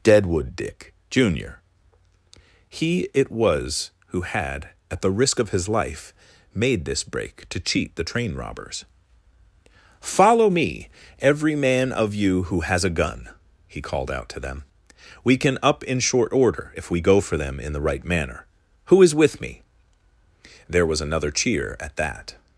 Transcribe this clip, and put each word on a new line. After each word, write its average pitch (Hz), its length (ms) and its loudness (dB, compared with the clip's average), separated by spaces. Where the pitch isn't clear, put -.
Deadwood 85 520 4
Dick, - 400 -14
Junior! 80 500 0
He 170 460 -2
it 135 180 2
was 90 600 0
who 73 140 -4
had, 69 480 -6
at - 140 -8
the 95 80 2
risk 120 260 2
of 120 140 -2
his 92 180 -2
life, 76 420 -4
made 107 300 0
this 69 180 -4
break - 460 -10
to - 100 -8
cheat - 360 -4
the - 80 -6
train 117 300 -6
robbers. - 520 -12
"Follow 220 500 4
me, 113 400 -2
every 147 360 2
man 131 360 0
of 107 240 -2
you 95 280 2
who 87 180 -2
has 90 220 -2
a 98 60 0
gun!" 65 400 -4
he - 120 -12
called 67 300 -6
out 65 200 -10
to - 100 -12
them. 67 240 -12
"We 127 140 4
can 131 240 0
up 143 220 0
in 127 160 -4
short 120 340 0
order, 127 400 2
if - 160 -12
we 87 120 0
go 98 180 6
for - 180 -2
them 69 220 -4
in 71 140 -8
the 73 140 -2
right 69 180 -2
manner. 71 420 -4
Who 185 180 8
is 165 100 8
with 151 280 2
me?" - 220 -12
There 87 180 4
was 80 140 -2
another 76 300 -2
cheer 69 500 -2
at - 160 -12
that. - 400 -8